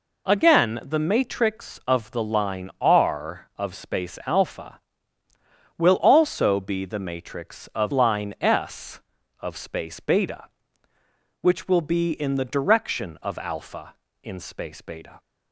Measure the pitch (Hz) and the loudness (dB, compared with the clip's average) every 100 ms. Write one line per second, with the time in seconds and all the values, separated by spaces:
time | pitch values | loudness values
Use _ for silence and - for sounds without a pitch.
0 | _ _ - 202 330 247 113 113 139 151 | _ _ 0 4 6 6 4 -2 -2 -2
1 | 156 220 254 - 220 214 - - - 127 | 2 0 -2 0 0 0 -20 -10 0 0
2 | 107 120 110 107 101 95 92 - 139 175 | 0 -4 0 0 0 -4 -8 -2 4 4
3 | 95 73 78 95 - - 101 90 - 98 | 4 -2 -8 -10 -16 -6 -6 -6 -4 -4
4 | 90 - - 170 185 - 87 - _ _ | -4 -8 0 2 0 -4 -16 -18 _ _
5 | _ _ _ _ _ _ _ - 170 185 | _ _ _ _ _ _ _ 2 4 6
6 | - 294 302 - 110 101 98 95 95 104 | 8 6 6 2 2 2 0 -4 -4 -4
7 | 95 85 - 90 82 - - 110 107 135 | -4 -8 -8 -12 -12 -16 -10 -2 0 2
8 | 120 107 104 - 202 175 78 - - - | 2 2 -4 -2 0 0 -2 -14 -16 -20
9 | _ _ _ _ 90 - - 95 82 - | _ _ _ _ -10 -8 -8 -8 -8 -10
10 | - 185 190 82 - _ _ _ _ _ | 0 0 0 -8 -16 _ _ _ _ _
11 | _ _ _ _ 175 175 - 180 151 170 | _ _ _ _ 0 0 0 0 2 0
12 | 170 - 143 135 127 143 147 220 - - | 0 -2 -2 -2 -2 -2 2 2 0 -8
13 | 92 78 104 85 87 80 - 82 78 _ | -8 -6 -8 -6 -6 -8 -8 -14 -14 _
14 | _ _ 117 95 - - 82 - - 80 | _ _ -10 -10 -10 -10 -10 -10 -12 -12
15 | 80 - _ _ _ | -14 -20 _ _ _